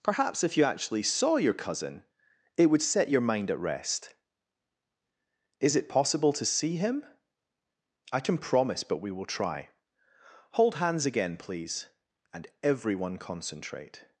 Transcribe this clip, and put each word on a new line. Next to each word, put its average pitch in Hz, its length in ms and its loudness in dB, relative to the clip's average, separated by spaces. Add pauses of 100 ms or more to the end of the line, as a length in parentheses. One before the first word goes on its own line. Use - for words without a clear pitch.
"Perhaps, - 400 0
if 165 140 0
you 151 60 6
actually 110 400 0
saw 311 340 2
your 143 160 2
cousin 78 500 -6 (540)
it 170 100 8
would 151 140 6
set - 280 0
your 135 120 4
mind 107 280 0
at 78 100 -2
rest." - 540 -4 (1500)
"Is 143 160 2
it - 140 0
possible 147 440 2
to 123 120 -4
see 160 320 -2
him?" 247 280 -2 (1040)
"I 127 80 0
can 170 180 2
promise, 127 460 2
but - 140 -2
we 98 140 -6
will 92 140 -6
try. 80 440 -4 (840)
Hold 233 240 4
hands 165 300 0
again 101 320 0
please, 85 500 -10 (460)
and 85 140 -12 (140)
everyone 104 560 0
concentrate." 76 880 -12 (140)